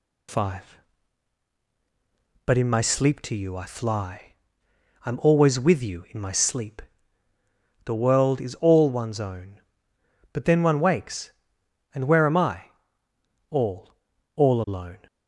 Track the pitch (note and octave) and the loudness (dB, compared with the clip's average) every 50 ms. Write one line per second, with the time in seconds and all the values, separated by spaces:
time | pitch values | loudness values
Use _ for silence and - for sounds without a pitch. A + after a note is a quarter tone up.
0 | _ _ _ _ _ - - A2+ G#2 G2 F#2 F#2+ - _ - _ _ _ _ _ | _ _ _ _ _ -8 -4 -4 -4 -4 -6 -10 -16 _ -20 _ _ _ _ _
1 | _ _ _ _ _ _ _ _ _ _ _ _ _ _ _ _ _ _ _ _ | _ _ _ _ _ _ _ _ _ _ _ _ _ _ _ _ _ _ _ _
2 | _ _ _ _ _ _ _ _ _ - B2+ B2 B2 B2 A#2 A2+ A2+ - - - | _ _ _ _ _ _ _ _ _ 0 2 2 2 0 0 0 0 -2 -2 0
3 | C3+ C#3+ D3 - - - A#2 G#2 G2 F#2 F#2 F#2 F2+ - - - B2 A#2 A2 G#2 | 0 0 0 0 -8 -10 -8 -8 -8 -8 -10 -10 -12 -14 -12 -6 -4 -2 -2 -2
4 | G2 F2+ F2+ - - _ _ _ _ _ _ _ _ _ _ _ _ _ _ _ | -4 -6 -12 -18 -20 _ _ _ _ _ _ _ _ _ _ _ _ _ _ _
5 | - B2 B2 C3 - D#3 D#3 D3 D3 C#3+ B2+ B2+ A#2+ E3 F#3 C#3 B2 G#2 F2+ E2+ | -10 -8 -8 2 4 4 6 6 6 4 4 2 2 2 2 2 0 -8 -8 -10
6 | E2+ _ - G#2+ G2+ F#2+ F#2 - - - - C3 G#2+ G#2 _ - - _ _ _ | -14 _ -12 -10 -10 -6 -4 -2 -2 -2 -4 -6 -10 -10 _ -18 -20 _ _ _
7 | _ _ _ _ _ _ _ _ _ _ _ _ _ _ _ _ _ - A2+ A2 | _ _ _ _ _ _ _ _ _ _ _ _ _ _ _ _ _ -6 -4 0
8 | A#2+ B2+ C3 C3+ C3+ C3+ C3+ C3 B2+ B2+ B2+ - - E3 E3 D#3+ D#3 C#3+ B2 B2 | 2 4 4 4 4 2 0 -2 -6 -12 -8 0 4 6 6 6 6 4 0 -4
9 | A#2 A2+ G#2+ G#2+ G#2+ F#2+ F#2 F2+ F#2 G2 G2 _ _ _ _ _ _ _ _ _ | -6 -6 -8 -8 -8 -8 -10 -12 -16 -18 -20 _ _ _ _ _ _ _ _ _
10 | _ _ _ _ _ _ _ C#3+ C3 - E3+ E3+ E3+ E3 D3+ C#3+ D#3 F#3+ E3 G#2 | _ _ _ _ _ _ _ -4 0 2 2 2 2 0 0 2 2 0 0 0
11 | - - - - - - _ _ _ _ _ _ _ _ _ _ _ _ _ C#3 | -6 -12 -14 -14 -14 -16 _ _ _ _ _ _ _ _ _ _ _ _ _ -6
12 | C3 C3+ E3 E3 D#3 D3 D3+ F3+ F3 B2+ F2 E2 - _ _ _ _ _ _ _ | 0 2 2 2 4 2 2 0 0 -2 -4 -8 -16 _ _ _ _ _ _ _
13 | _ _ _ _ _ _ _ _ _ _ D#3 C#3 A#2+ G#2 F#2 F#2+ - _ _ _ | _ _ _ _ _ _ _ _ _ _ -2 -2 -2 -2 -4 -10 -16 _ _ _
14 | _ _ _ _ _ _ _ - D3 C3+ B2 A#2 G#2+ G2+ G2 F#2 F2 F2 F2 G2 | _ _ _ _ _ _ _ 2 2 4 4 2 -2 -4 -6 -8 -10 -14 -16 -20
15 | - _ _ _ _ | -20 _ _ _ _